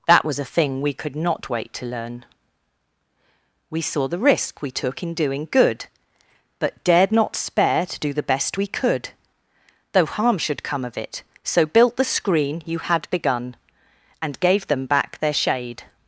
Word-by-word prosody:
That 170 -2 +8
was 145 -2 -2
a 145 - -3
thing 135 -1 0
we 145 0 0
could 150 0 -8
not 165 +2 -2
wait 115 -2 -4
to - - -7
learn. 120 0 -7 1.4
We 160 +1 -3
saw 140 -3 -1
the 175 +5 -4
risk 275 +4 +2
we 140 -3 -5
took 130 0 -4
in 170 -2 -4
doing 150 -2 -2
good, 265 - +3 0.7
But - - -3
dared 180 +3 +5
not 220 -1 +2
spare 200 -3 +1
to - - -8
do 145 -1 -2
the 150 +1 -2
best 135 +8 0
we 200 +1 0
could 245 +5 -1 0.8
Though 185 -4 +6
harm 215 +6 +1
should 150 -3 -2
come 140 -3 -3
of 125 - -10
it; - - -7 0.2
so - - +3
built 230 +9 +5
the 265 - +3
screen 160 - 0
You 165 0 -4
had 165 -1 -1
begun, 125 -8 -1 0.7
and 150 -3 -5
gave 190 +2 +3
them 135 -3 -1
back 140 +1 0
their 150 -1 0
shade. 125 -4 -1
155 Hz, 180 wpm, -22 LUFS, 135-180 Hz, 1.4 s, That